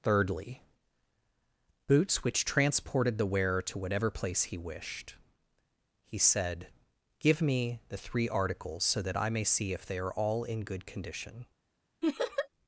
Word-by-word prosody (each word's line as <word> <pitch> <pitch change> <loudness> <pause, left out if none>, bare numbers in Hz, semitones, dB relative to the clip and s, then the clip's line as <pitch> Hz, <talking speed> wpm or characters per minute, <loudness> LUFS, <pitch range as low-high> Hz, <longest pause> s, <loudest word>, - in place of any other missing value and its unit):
Thirdly, 105 +4 0 1.2
boots 145 +7 +4
which 125 - +2
transported 135 -4 +2
the 110 - +3
wearer 95 -1 +1
to 95 - -6
whatever 100 +4 -1
place 95 -2 0
he - - -8
wished. 85 -1 -9 0.9
He - - -10
said, 90 0 +4 0.5
'Give 155 +1 +5
me 125 -6 0
the 100 - -7
three 115 +4 -2
articles 95 -4 -3
so 105 - +3
that 95 +1 -3
I 110 - 0
may 110 -1 -1
see 105 -2 +3
if 90 - -8
they 95 -2 -5
are 95 0 -4
all 110 +2 -1
in 115 -2 -5
good 95 -2 -8
condition.' 120 +2 -10
105 Hz, 140 wpm, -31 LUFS, 95-120 Hz, 1.2 s, Give